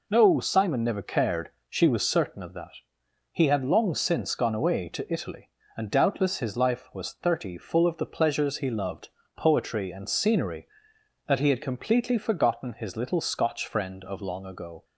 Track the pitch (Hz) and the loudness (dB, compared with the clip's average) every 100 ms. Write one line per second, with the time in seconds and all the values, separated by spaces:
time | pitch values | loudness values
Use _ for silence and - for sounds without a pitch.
0 | _ 220 214 147 - 190 196 127 117 104 | _ 6 6 6 2 2 2 0 0 -2
1 | - - 120 85 85 _ _ - 165 117 | -2 0 2 0 -4 _ _ 4 4 4
2 | - 175 147 - 90 90 82 - _ _ | 2 0 0 -6 -10 -10 -12 -16 _ _
3 | _ _ _ - 151 143 131 190 214 139 | _ _ _ 0 2 2 2 2 2 -2
4 | - 165 98 - 120 110 156 127 87 - | 0 -2 -2 -2 0 0 0 0 -4 -8
5 | - 165 - - - _ _ - 107 135 | -6 -6 -6 -12 -16 _ _ -8 -2 2
6 | 170 - 185 - 113 110 127 123 - 98 | 2 2 -2 0 -4 0 0 0 -8 -10
7 | 92 - 175 170 98 87 - 170 170 165 | -10 -2 0 0 -2 -8 0 2 2 0
8 | - - 160 143 147 - 131 110 92 82 | -8 0 0 2 -2 0 -2 -2 -4 -6
9 | - _ _ - 160 143 - 110 95 92 | -14 _ _ 0 4 4 0 -4 -4 -8
10 | 98 - 208 208 101 80 - _ _ _ | -6 -2 2 2 0 -6 -12 _ _ _
11 | _ _ - 139 143 127 - 123 - 240 | _ _ -2 0 2 0 -2 -6 0 0
12 | - 240 - 180 120 - 127 - 104 98 | 2 -2 0 2 2 0 -10 -6 -6 -4
13 | 123 170 - - 117 - - 110 95 95 | -2 -2 -2 -2 -2 -2 -4 -4 -4 -8
14 | 95 95 95 92 95 92 85 82 _ | -10 -6 -6 -6 -8 -10 -10 -12 _